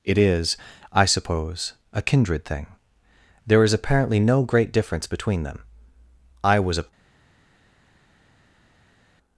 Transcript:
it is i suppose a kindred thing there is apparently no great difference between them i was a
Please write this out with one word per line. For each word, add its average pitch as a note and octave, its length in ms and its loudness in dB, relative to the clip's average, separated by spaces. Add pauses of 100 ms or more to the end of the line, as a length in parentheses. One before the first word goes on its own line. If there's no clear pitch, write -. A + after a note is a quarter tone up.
it G2 140 0
is F2+ 400 2 (340)
i G2 140 4
suppose E2 680 -6 (200)
a G#2+ 80 -4
kindred F2+ 440 0
thing D2 240 -8 (760)
there A2 180 4
is G#2+ 100 2
apparently A2+ 460 0
no B2 240 4
great A#2 300 0
difference E2 340 -2
between F2+ 380 -4
them - 180 -10 (800)
i G2+ 180 2
was F2+ 180 -2
a E2 80 -6 (2500)